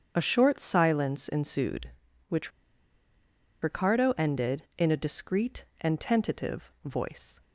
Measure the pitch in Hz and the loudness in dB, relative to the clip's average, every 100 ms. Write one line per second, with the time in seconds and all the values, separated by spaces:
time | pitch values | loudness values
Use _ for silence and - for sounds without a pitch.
0 | _ 170 - - 269 - - 185 165 151 | _ -2 0 4 4 4 0 4 4 4
1 | 139 135 - 151 143 - 123 - - - | 0 -2 -2 -2 -2 -2 -2 -4 -10 -16
2 | _ _ _ 160 - _ _ _ _ _ | _ _ _ -4 -4 _ _ _ _ _
3 | _ _ _ _ _ _ 156 - 190 233 | _ _ _ _ _ _ -4 0 0 2
4 | 262 - 156 135 123 143 - - 165 156 | 2 2 0 0 -2 -2 -8 0 2 2
5 | 147 - - 190 240 - - _ 160 156 | -2 -4 -2 -2 -2 -8 -20 _ -2 -2
6 | - 226 208 - - - - _ 143 127 | 2 0 0 -4 -4 -6 -10 _ -8 -6
7 | - - - - _ | -6 -8 -14 -16 _